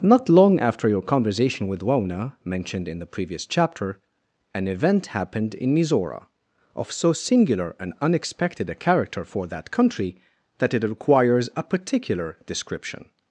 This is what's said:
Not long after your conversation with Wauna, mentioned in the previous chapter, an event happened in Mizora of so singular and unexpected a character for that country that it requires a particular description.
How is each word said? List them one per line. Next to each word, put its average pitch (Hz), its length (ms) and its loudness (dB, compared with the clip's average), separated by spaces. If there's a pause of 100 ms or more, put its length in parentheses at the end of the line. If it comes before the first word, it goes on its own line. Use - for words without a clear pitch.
Not 240 260 4
long 185 300 8
after 117 300 0
your 98 140 2
conversation 113 640 0
with 95 140 -6
Wauna, 101 520 -2 (100)
mentioned 92 440 -6
in 82 100 -8
the 85 80 -10
previous 87 400 -8
chapter, 107 540 -2 (520)
an 95 160 -4
event 156 400 0
happened 110 460 -4
in 131 220 -2
Mizora 120 500 0 (500)
of - 160 -8
so - 220 0
singular 131 680 2
and 90 220 -8
unexpected 175 680 -2
a 165 60 -8
character 143 500 0
for 92 220 -6
that 80 240 -12
country 113 460 0 (420)
that - 160 0
it 113 100 0
requires 120 720 2
a 160 60 -4
particular 120 880 -4
description. - 580 -10 (240)